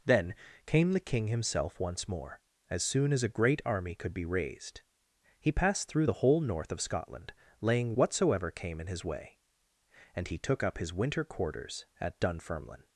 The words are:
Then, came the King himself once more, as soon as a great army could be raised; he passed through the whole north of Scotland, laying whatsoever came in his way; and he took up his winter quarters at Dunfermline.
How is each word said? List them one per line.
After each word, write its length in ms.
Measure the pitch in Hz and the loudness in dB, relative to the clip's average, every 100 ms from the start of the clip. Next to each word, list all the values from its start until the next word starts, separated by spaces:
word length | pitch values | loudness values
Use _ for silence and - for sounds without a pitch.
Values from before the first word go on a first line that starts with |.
Then, 300 | - 120 87 - - - | 6 4 4 -10 -16 -20
came 280 | - 151 175 | 2 4 4
the 60 | 185 | 2
King 280 | - 120 107 | 0 -2 0
himself 520 | 117 113 82 76 - | -2 0 -2 -2 -4
once 280 | 90 87 - | -4 -4 -6
more, 320 | 85 67 - _ _ _ | -6 -6 -14 _ _ _
as 140 | 90 | -4
soon 300 | - 135 143 | 0 0 2
as 100 | 139 | 2
a 60 | 113 | 0
great 320 | - 117 151 | 4 4 4
army 300 | - 101 90 | 0 -2 -4
could 200 | 104 92 | -6 -6
be 100 | 95 | -4
raised; 560 | 85 90 71 - - - _ _ _ _ _ _ | -2 0 -2 -6 -16 -16 _ _ _ _ _ _
he 120 | 156 | 0
passed 360 | - 185 196 - | 4 2 0 -2
through 200 | 151 | 2
the 180 | 151 - | 2 4
whole 180 | 123 156 | 4 4
north 300 | 143 82 78 | 2 -2 -4
of 100 | 85 | -6
Scotland, 520 | - 85 - 64 - - _ _ | -4 -4 -6 -14 -14 -18 _ _
laying 360 | 107 120 120 110 | 2 2 2 4
whatsoever 540 | 165 - 180 98 85 | 2 4 2 4 0
came 300 | - 87 80 | -6 -8 -6
in 80 | 85 | -6
his 160 | 87 | -6
way; 340 | 87 71 - _ _ _ _ _ _ - - - | -4 -6 -10 _ _ _ _ _ _ -20 -12 -8
and 100 | 87 | -6
he 120 | 85 | -6
took 260 | - 131 | -2 -2
up 140 | 98 - | -2 -4
his 140 | 82 | -6
winter 320 | 87 127 160 | -2 -2 -2
quarters 600 | 151 - 85 - - - - _ | -6 -4 -4 -4 -10 -14 -16 _
at 180 | 90 - | -8 -2
Dunfermline. 680 | 92 82 - 80 60 - _ | -2 -2 -8 -8 -8 -18 _